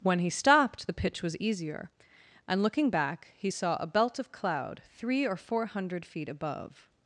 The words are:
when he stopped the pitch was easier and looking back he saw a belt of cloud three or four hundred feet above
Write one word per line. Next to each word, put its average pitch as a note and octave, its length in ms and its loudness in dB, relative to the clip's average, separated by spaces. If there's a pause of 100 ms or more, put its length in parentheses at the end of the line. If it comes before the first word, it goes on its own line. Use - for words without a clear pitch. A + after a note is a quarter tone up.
when F3+ 160 4
he F3 100 2
stopped C#4 600 4
the F3 60 -4
pitch - 300 -2
was E3+ 140 -4
easier F3 540 -4 (560)
and F#3+ 160 2
looking C4 260 4
back D#3+ 480 -2
he G3 140 -2
saw F3 280 0
a - 100 -4
belt A3 320 2
of A#3 120 -8
cloud D3+ 500 -4 (120)
three C4 320 0
or F#3+ 120 -2
four A3+ 280 -2
hundred F#3 400 -6
feet - 240 -8
above - 580 -8 (180)